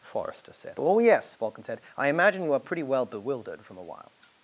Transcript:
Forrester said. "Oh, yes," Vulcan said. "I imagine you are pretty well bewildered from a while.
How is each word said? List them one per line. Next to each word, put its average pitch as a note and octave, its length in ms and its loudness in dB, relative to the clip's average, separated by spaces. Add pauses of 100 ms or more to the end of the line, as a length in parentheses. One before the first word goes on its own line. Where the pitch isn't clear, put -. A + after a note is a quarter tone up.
Forrester - 500 -10
said. - 260 -16
"Oh, F3 220 4
yes," A3+ 360 4
Vulcan A2 280 -6
said. A2+ 160 -10 (160)
"I C#3 120 0
imagine F#3 340 2
you D#3 120 0
are C3 60 0
pretty E3+ 220 -8
well C3 240 -2
bewildered A2 580 -10
from F2+ 140 -20
a F2+ 60 -16
while. - 280 -18 (320)